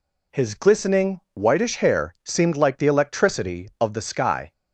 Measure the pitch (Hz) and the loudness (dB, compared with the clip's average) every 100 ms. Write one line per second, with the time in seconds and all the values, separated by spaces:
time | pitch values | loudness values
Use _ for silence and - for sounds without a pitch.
0 | _ _ _ - 117 104 190 214 196 190 | _ _ _ -4 -4 2 2 2 2 0
1 | 190 185 _ - 104 156 226 - 180 90 | 0 -4 _ -2 0 2 -2 0 0 2
2 | 76 _ - - 170 143 147 - 143 143 | -2 _ -8 0 0 2 0 2 0 2
3 | 143 - 196 - 92 87 95 _ 113 107 | -2 0 0 0 -6 -8 -14 _ -4 -4
4 | - - 123 67 69 _ _ | -8 -4 -2 -4 -8 _ _